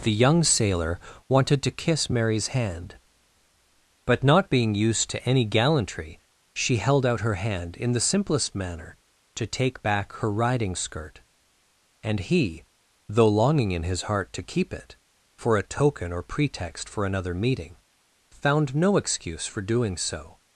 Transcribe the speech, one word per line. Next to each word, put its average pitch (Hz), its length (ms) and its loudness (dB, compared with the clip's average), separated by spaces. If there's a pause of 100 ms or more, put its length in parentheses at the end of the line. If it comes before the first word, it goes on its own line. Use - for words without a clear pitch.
The 113 80 2
young 131 320 4
sailor 90 560 2 (300)
wanted 135 320 4
to 127 100 -2
kiss - 380 -2
Mary's 113 380 0
hand; 92 480 -6 (1120)
but 120 160 2
not 156 260 4
being 117 240 2
used 107 380 2
to - 180 -6
any 127 160 4
gallantry, 107 760 0 (360)
she - 220 0
held 131 280 2
out 120 160 0
her 110 140 0
hand 90 420 -6
in 120 140 -2
the 120 180 0
simplest 185 460 0
manner 87 420 -8 (380)
to - 100 -4
take - 380 -4
back 104 300 -2
her 113 180 -2
riding 113 440 0
skirt; - 460 -10 (800)
and 107 300 -4
he, 113 320 0 (440)
though 110 220 6
longing 110 440 2
in 85 100 -2
his 90 260 -4
heart 101 240 -2
to - 160 -10
keep - 240 -2
it, - 220 -14 (400)
for 113 200 2
a 101 80 0
token 139 480 -2
or 87 120 -6
pretext - 680 -4
for 101 160 -2
another 92 300 -2
meeting, 110 400 -2 (560)
found 143 420 0
no 175 240 2
excuse - 480 -4
for - 160 -8
doing 107 360 0
so. - 420 -8 (160)